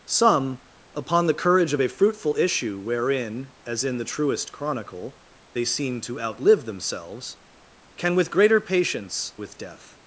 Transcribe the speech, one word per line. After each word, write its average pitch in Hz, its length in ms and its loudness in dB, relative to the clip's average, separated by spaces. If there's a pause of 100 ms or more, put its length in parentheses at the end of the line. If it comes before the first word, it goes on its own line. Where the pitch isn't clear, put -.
Some, 135 540 2 (360)
upon 170 320 2
the 156 60 4
courage 175 400 2
of 139 80 0
a 131 80 4
fruitful 190 500 2
issue, 131 420 0
wherein, 120 720 -2 (180)
as 120 180 -4
in 127 120 -2
the 117 80 -4
truest 139 460 -2
chronicle, 117 680 -8 (360)
they 120 120 -2
seem 127 360 -2
to 120 200 -8
outlive 123 440 4
themselves, 95 720 -10 (600)
can 175 180 0
with 175 160 2
greater 214 300 6
patience 170 760 -2
with - 220 -12
death. - 500 -16